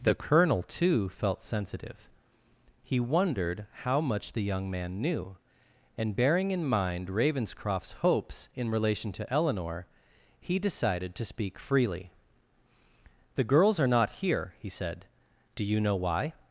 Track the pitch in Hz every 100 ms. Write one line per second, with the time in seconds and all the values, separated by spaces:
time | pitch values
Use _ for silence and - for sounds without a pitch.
0 | 117 101 - 156 175 98 - - 180 139
1 | 95 - 101 92 - 110 98 92 - -
2 | - _ _ _ _ _ _ _ - 127
3 | 120 160 190 107 85 92 104 - 127 135
4 | 156 104 - 117 101 95 95 92 90 92
5 | 143 139 85 95 _ _ _ _ _ -
6 | 110 104 127 175 190 185 151 110 92 87
7 | 90 95 143 139 113 - 110 95 - -
8 | 180 127 - - - - 117 110 110 104
9 | 110 95 104 143 165 101 85 85 - _
10 | _ _ _ _ - 180 196 - 110 90
11 | 90 - 113 - 101 - - 135 117 85
12 | 92 - _ _ _ _ _ _ _ _
13 | - _ _ - 113 139 202 185 131 120
14 | 107 - 190 107 87 - 98 - 87 85
15 | - _ _ _ _ - 101 107 107 95
16 | 90 85 147 - _